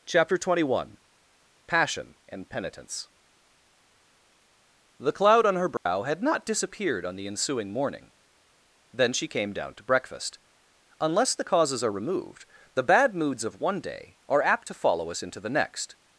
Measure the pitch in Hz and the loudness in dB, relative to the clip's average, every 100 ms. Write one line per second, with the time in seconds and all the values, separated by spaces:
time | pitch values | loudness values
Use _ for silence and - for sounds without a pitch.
0 | - 170 160 185 185 175 147 110 69 - | 2 2 2 0 0 0 2 0 -4 -14
1 | _ _ _ _ _ _ - 170 151 - | _ _ _ _ _ _ -2 0 0 -2
2 | 62 - - 95 90 123 90 - 62 - | -10 -18 -16 -16 -10 -8 -8 -10 -14 -14
3 | - _ _ _ _ _ _ _ _ _ | -14 _ _ _ _ _ _ _ _ _
4 | _ _ _ _ _ _ _ _ _ _ | _ _ _ _ _ _ _ _ _ _
5 | 123 - 202 226 214 185 180 120 85 95 | -4 4 6 6 4 2 -2 -2 0 0
6 | 123 160 262 - - 214 185 - 190 104 | 0 -2 0 -2 -2 -4 -4 -4 -2 -2
7 | 87 92 101 104 - 131 98 110 139 - | -4 -6 -8 -4 -2 -2 -2 -2 -2 -4
8 | - _ _ _ _ _ _ _ _ 117 | -18 _ _ _ _ _ _ _ _ 0
9 | 120 117 160 127 104 90 69 - - 127 | 2 2 -4 -2 -4 -4 -8 -12 0 0
10 | - 64 - - _ _ _ _ _ _ | 0 -10 -12 -12 _ _ _ _ _ _
11 | 156 180 175 - - 180 156 127 113 101 | 0 2 2 -2 0 2 2 0 -2 -2
12 | 120 180 - - - - - - 127 202 | -4 -4 -6 -18 -20 -20 -6 -4 4 6
13 | 269 180 151 120 110 95 151 196 92 50 | 6 2 -2 -2 -6 -4 -4 -4 -6 -10
14 | - _ - 143 147 214 - 190 135 85 | -14 _ 0 2 4 0 -2 0 2 2
15 | 82 87 90 101 107 143 101 - - - | -2 -6 -8 -8 -2 0 -2 -4 -12 -14
16 | _ | _